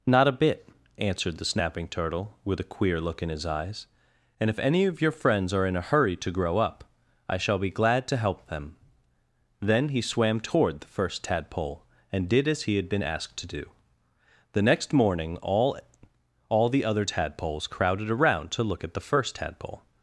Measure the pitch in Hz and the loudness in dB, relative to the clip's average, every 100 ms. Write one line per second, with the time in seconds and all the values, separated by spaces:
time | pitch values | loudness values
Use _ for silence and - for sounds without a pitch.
0 | - 127 139 127 156 - - _ _ - | 4 4 4 4 0 0 -8 _ _ -4
1 | 104 90 90 80 - 95 82 87 82 - | -2 0 -4 -4 -4 -2 -2 -4 -6 -4
2 | 82 85 107 - 101 92 92 - 98 82 | -2 -4 -6 -8 -4 -4 -4 0 0 0
3 | 85 80 85 78 82 76 87 107 - _ | -4 -4 -6 -4 -4 -4 -6 -10 -16 _
4 | _ _ _ _ 110 110 135 175 196 165 | _ _ _ _ -2 2 2 2 0 2
5 | 156 151 135 104 92 95 95 90 90 151 | -2 2 2 2 2 0 0 0 0 2
6 | 117 87 - 90 87 92 110 - - _ | 2 0 -4 -2 0 0 0 -4 -20 _
7 | _ _ - 92 - 98 95 95 113 127 | _ _ -6 -4 0 0 -2 2 2 2
8 | 131 127 107 87 - 78 73 - _ _ | 0 0 0 -2 -8 -10 -10 -16 _ _
9 | _ _ _ _ _ _ 101 110 147 131 | _ _ _ _ _ _ 2 2 2 -2
10 | - - 110 113 - 170 104 73 - - | -2 0 2 0 0 2 2 0 -10 -4
11 | 90 - - 87 80 - 76 71 _ _ | -4 -4 -4 -4 -2 -6 -6 -8 _ _
12 | _ 98 90 120 143 151 - 101 90 101 | _ -4 2 2 2 -2 0 -2 0 -2
13 | 73 80 - - 90 73 - _ _ _ | -2 -4 -8 -12 -10 -10 -10 _ _ _
14 | _ _ _ _ _ 104 107 156 - 143 | _ _ _ _ _ 2 4 2 2 4
15 | 107 87 80 85 - 101 131 - _ _ | 4 2 -4 -6 -2 2 0 -2 _ _
16 | - _ _ _ _ 110 117 135 110 107 | -20 _ _ _ _ 2 4 2 2 0
17 | 101 - 78 - 82 76 - - 90 95 | 0 -2 -4 -4 -6 -6 -8 -2 0 0
18 | 107 113 156 90 76 - 110 92 85 - | -2 2 2 2 -4 -4 -2 -2 -6 -8
19 | - 143 120 - 80 - - - _ _ | 0 0 0 -8 -10 -10 -14 -14 _ _